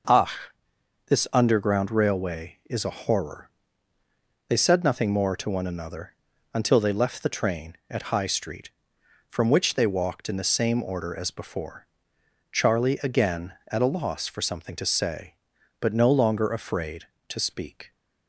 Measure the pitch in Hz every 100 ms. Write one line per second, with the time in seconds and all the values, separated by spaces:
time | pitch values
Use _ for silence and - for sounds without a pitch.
0 | - 123 85 - - _ _ _ _ _
1 | _ 143 - 127 120 110 104 101 98 110
2 | 104 95 92 82 85 _ _ 123 95 -
3 | - 107 78 - - _ _ _ _ _
4 | _ _ _ _ _ 120 - 180 170 -
5 | 107 101 98 92 - 95 92 87 80 82
6 | 92 _ _ _ _ 117 107 127 104 101
7 | 127 - - - 104 85 80 - _ 107
8 | - 107 98 - - 85 - _ _ _
9 | _ _ _ - 113 151 - - 110 92
10 | 90 - - 95 92 - 117 117 95 92
11 | 85 87 90 - - 98 78 - _ _
12 | _ _ _ _ _ - 117 113 127 139
13 | 135 123 101 85 90 - - 113 127 170
14 | 110 76 - - - 87 - 87 95 -
15 | 92 78 - _ _ _ _ _ 113 110
16 | 120 143 113 107 107 113 - 95 80 82
17 | - _ _ - - - 76 _ - _
18 | _ _